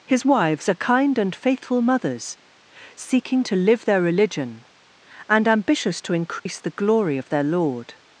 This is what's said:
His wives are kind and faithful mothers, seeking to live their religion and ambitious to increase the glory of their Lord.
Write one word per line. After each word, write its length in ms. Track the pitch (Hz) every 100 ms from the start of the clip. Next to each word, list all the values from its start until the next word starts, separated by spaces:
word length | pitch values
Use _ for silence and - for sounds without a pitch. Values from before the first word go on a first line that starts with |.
His 200 | - 254
wives 420 | 262 262 165 156 -
are 80 |
kind 420 | 175 - 247 285 247
and 180 | 196
faithful 460 | - 254 262 - 247
mothers, 560 | 233 262 147 120 - - _ _ _ - -
seeking 480 | - - 254 - 254
to 120 | 247
live 300 | 185 185 233
their 160 | - 196
religion 680 | 175 175 214 - 123 113 - _ _ _ - - -
and 180 | 214 220
ambitious 540 | 220 202 302 202 170
to 120 | -
increase 460 | 170 170 - 180 -
the 160 | 175
glory 420 | - 202 226 190 135
of 120 | -
their 140 | 151
Lord. 580 | 143 175 160 123 120 - _ _